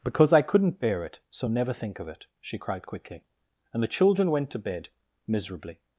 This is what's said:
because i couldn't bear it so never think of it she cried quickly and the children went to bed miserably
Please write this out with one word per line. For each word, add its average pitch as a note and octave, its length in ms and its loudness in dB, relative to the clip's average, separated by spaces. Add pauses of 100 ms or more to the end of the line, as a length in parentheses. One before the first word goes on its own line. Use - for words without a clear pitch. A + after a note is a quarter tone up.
because D3+ 300 4
i D#3 80 8
couldn't G3 380 2
bear G2 260 0
it - 140 -12 (100)
so - 180 -4
never A#2+ 280 0
think G2+ 260 -8
of E2 80 -8
it - 180 -14 (140)
she - 180 -10
cried F#2+ 280 -6
quickly - 380 -12 (500)
and A#2 80 0
the A2+ 60 0
children F#3+ 420 2
went C#3+ 220 0
to B2 60 -8
bed F#2 300 -6 (400)
miserably F#2+ 520 -4 (200)